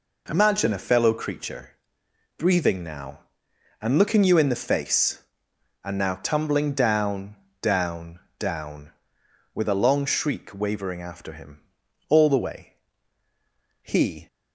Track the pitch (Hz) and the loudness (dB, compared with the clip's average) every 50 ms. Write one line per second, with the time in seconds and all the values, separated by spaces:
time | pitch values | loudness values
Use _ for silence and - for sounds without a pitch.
0 | _ _ _ _ _ - - 175 208 214 202 - - 120 101 95 - - 123 120 | _ _ _ _ _ -4 0 2 2 2 2 2 0 -2 -2 -4 0 2 2 4
1 | 117 113 113 113 - - 90 - - - 69 62 65 - _ _ _ _ _ _ | 4 4 2 0 -6 -8 -8 -8 -10 -10 -10 -12 -14 -18 _ _ _ _ _ _
2 | _ _ _ _ _ _ _ _ 156 185 180 175 147 117 98 92 85 82 78 71 | _ _ _ _ _ _ _ _ 0 2 2 4 2 2 0 0 -6 -8 -8 -8
3 | 71 67 73 - _ _ _ _ _ _ _ _ _ _ _ _ 107 113 131 160 | -10 -10 -12 -16 _ _ _ _ _ _ _ _ _ _ _ _ -2 0 4 4
4 | 208 - - 208 196 185 180 165 147 139 123 - - - 101 82 73 - - - | 4 4 4 2 4 6 4 4 4 2 0 -4 -2 -2 -2 -2 0 -2 -2 -2
5 | - - - - _ _ _ _ _ _ _ _ _ _ _ _ - 98 101 98 | -2 -2 -4 -8 _ _ _ _ _ _ _ _ _ _ _ _ -8 -6 -2 -2
6 | 98 95 92 - - - 156 151 156 147 147 147 151 147 139 - 127 110 107 107 | 0 -2 -2 -4 -4 -2 -2 -2 0 0 0 0 0 -2 0 2 2 2 2 2
7 | 104 101 101 98 98 101 104 _ _ _ _ _ - 107 98 92 90 87 85 85 | 0 -2 -2 -4 -8 -10 -14 _ _ _ _ _ -2 0 0 2 0 -2 -4 -8
8 | 82 85 82 87 _ _ _ _ 107 98 87 78 76 76 76 73 73 73 _ _ | -10 -12 -16 -18 _ _ _ _ -4 -4 -4 -4 -8 -10 -12 -14 -16 -20 _ _
9 | _ _ _ _ _ _ _ _ _ _ _ 107 110 107 101 98 107 127 143 143 | _ _ _ _ _ _ _ _ _ _ _ 0 2 2 4 4 4 4 4 2
10 | 139 123 - - - 151 123 92 - - - 98 104 101 104 104 101 92 90 87 | 0 -2 -4 -2 -2 -2 -4 -4 -8 -14 -6 -4 -2 -2 -2 -2 -4 -6 -6 -6
11 | 87 87 85 - - 82 78 80 - 73 73 - _ _ _ _ _ _ _ _ | -8 -10 -12 -12 -14 -12 -12 -12 -14 -16 -18 -20 _ _ _ _ _ _ _ _
12 | _ _ 147 160 156 151 139 123 92 82 - - - _ _ _ _ _ _ _ | _ _ 4 4 6 4 2 0 0 -4 -8 -10 -18 _ _ _ _ _ _ _
13 | _ _ _ _ _ _ _ _ _ _ _ _ _ _ _ _ _ - - 190 | _ _ _ _ _ _ _ _ _ _ _ _ _ _ _ _ _ -2 2 2
14 | 139 98 80 80 80 _ _ _ _ _ | 2 2 -2 -8 -16 _ _ _ _ _